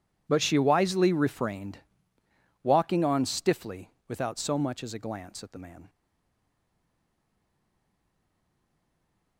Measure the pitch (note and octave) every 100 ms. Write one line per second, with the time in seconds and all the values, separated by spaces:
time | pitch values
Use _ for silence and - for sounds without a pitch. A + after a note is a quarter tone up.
0 | _ _ - D3+ - D3+ C3+ D#3 F#3 F#3
1 | F#3 E3 D3 - A2+ G2 G2 - _ _
2 | _ _ _ _ _ _ B2 D3+ - F3
3 | D#3 C#3 B2+ - - E3 A2+ F#2 - _
4 | - A#2+ A#2+ - - D3 C#3 A#2+ A#2+ A2
5 | A2 G#2 F2+ - G#2 F#2 F2+ E2+ F2 _
6 | _ _ _ _ _ _ _ _ _ _
7 | _ _ _ _ _ _ _ _ _ _
8 | _ _ _ _ _ _ _ _ _ _
9 | _ _ _